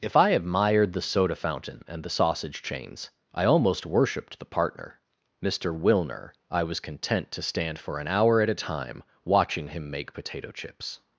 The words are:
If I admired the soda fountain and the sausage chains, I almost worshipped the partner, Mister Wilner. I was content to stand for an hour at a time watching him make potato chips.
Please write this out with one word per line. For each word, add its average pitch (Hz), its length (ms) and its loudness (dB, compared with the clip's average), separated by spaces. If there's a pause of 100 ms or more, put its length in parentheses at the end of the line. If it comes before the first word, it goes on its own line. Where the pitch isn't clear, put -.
If 107 140 -8
I 180 140 8
admired 104 640 4
the 92 80 -2
soda 90 340 2
fountain - 520 -6
and 82 140 -8
the 78 80 -8
sausage 80 540 0
chains, - 480 -10 (240)
I 90 100 2
almost 113 400 4
worshipped 98 540 0
the - 100 -14
partner, - 500 -2 (420)
Mister 95 300 -2
Wilner. 80 600 0 (180)
I 85 140 0
was 82 160 -4
content 78 520 -4
to 87 120 -8
stand 82 340 -4
for 73 220 -8
an 73 80 -6
hour 110 340 4
at 107 80 2
a 104 60 0
time 67 480 -6 (220)
watching 87 420 2
him 76 240 -8
make 71 240 -8
potato - 380 -10
chips. - 480 -14 (180)